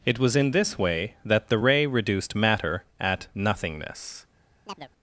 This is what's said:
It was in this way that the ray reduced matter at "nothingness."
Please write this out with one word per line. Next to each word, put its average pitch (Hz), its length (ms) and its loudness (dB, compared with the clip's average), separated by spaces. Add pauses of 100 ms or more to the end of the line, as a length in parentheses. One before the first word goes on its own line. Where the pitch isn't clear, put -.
It 123 140 0
was 123 180 2
in 139 160 4
this 196 280 -2
way 87 340 -2 (100)
that 107 260 2
the 113 100 2
ray 135 280 4
reduced 113 500 -2
matter 107 500 2 (160)
at 92 340 -2
"nothingness." 98 880 -6 (760)